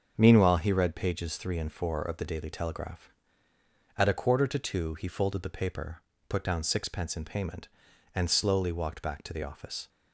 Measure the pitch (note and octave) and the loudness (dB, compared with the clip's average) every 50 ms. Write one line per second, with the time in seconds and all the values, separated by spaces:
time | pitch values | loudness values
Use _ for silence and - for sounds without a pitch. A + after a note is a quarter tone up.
0 | _ _ _ - A2 A#2 A#2 A2 G2 F2+ F2 E2 D#2+ G#2 F#2+ F#2 F2+ F2 - - | _ _ _ 6 8 10 10 10 10 8 6 4 2 2 2 4 2 2 0 -2
1 | - F#2 F2 - E2+ D#2+ - - - F#2+ F2+ E2 D#2 D#2 - - F2 E2+ D#2+ D2+ | -2 -2 -2 -2 -6 -6 -8 -6 -6 -4 -4 -2 -4 -4 -4 -4 -4 -2 -2 -2
2 | - E2+ D#2+ - E2 E2 E2 D#2 D#2 D#2 - - E2+ E2 D#2+ - - - - - | -4 -4 -4 -6 -6 -6 -4 -6 -6 -8 -6 -4 -4 -4 -4 -6 -8 -10 -10 -16
3 | - - _ _ _ _ _ _ _ _ _ _ _ _ _ _ _ _ _ - | -20 -20 _ _ _ _ _ _ _ _ _ _ _ _ _ _ _ _ _ 2
4 | G2 G2+ F#2+ - - B2 B2 B2+ C#3 C3+ - C#3 - - - F#2 E2 D#2+ D#2 - | 2 2 2 2 2 2 2 2 2 0 0 -4 -4 -4 -4 -4 -4 -4 -6 -6
5 | - F2+ - - G2 G2 G2 F#2+ - - - - F#2+ F2+ - D#2+ D#2 E2 E2 - | -8 -8 -2 0 -2 0 0 -4 -6 -8 -6 -4 -4 -4 -4 -6 -8 -8 -10 -12
6 | _ _ _ _ _ _ - G2 - F#2+ F2 E2 D#2 - - A2 - - - F#2+ | _ _ _ _ _ _ -4 -4 -2 -2 -2 -2 -2 -2 -2 -2 -4 -4 -6 -6
7 | F2 - - E2+ D#2+ - - G#2 G2 - - - - _ _ _ _ _ _ _ | -6 -6 -6 -8 -8 -6 -6 -4 -4 -4 -8 -10 -16 _ _ _ _ _ _ _
8 | _ _ _ F#2 F2+ E2+ - - - G#2 G2 G2 F#2 F2+ E2 E2+ E2 D#2 D#2 - | _ _ _ -4 -2 0 0 0 2 2 2 2 0 0 -2 -2 -4 -4 -6 -6
9 | - D#2 D2 - - - E2+ D#2+ D2 C#2 - - - - - - - _ _ _ | -8 -8 -8 -8 -12 -10 -8 -6 -6 -8 -10 -14 -14 -12 -12 -12 -12 _ _ _
10 | _ _ | _ _